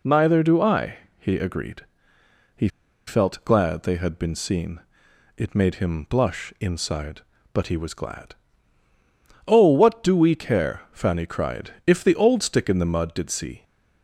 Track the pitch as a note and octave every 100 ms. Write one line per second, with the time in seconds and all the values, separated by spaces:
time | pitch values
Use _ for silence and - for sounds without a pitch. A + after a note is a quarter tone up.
0 | C3+ D3+ D#3+ E3 D#3+ E3 G#3+ D#3 A1+ -
1 | _ _ - F#2+ F#2 - A1 - - _
2 | _ _ _ _ _ _ G#2+ _ _ _
3 | - A#2 F#2+ - - A2 E2+ E2 - F2
4 | F2+ E2 E2+ D#2+ - F2+ E2 E2+ _ _
5 | _ _ _ - A2+ G#2 F#2 - F2+ D#2+
6 | D2+ B2 A2+ - - _ G2 E2 - D#2
7 | D2 - _ _ _ G#2 F#2 E2+ E2 -
8 | A1+ - - - _ _ _ _ _ _
9 | _ _ _ - - A3+ F#3 C#3 A3+ -
10 | F3+ F#3 E3 D#3+ - G#2+ C#2+ - - -
11 | G2 E2+ E2 - C#2+ A#1+ - - - F3
12 | G3+ - G#3+ B3 - B2+ - F#2 E2+ E2+
13 | E2 - D#2+ - B1+ - _ _ _ _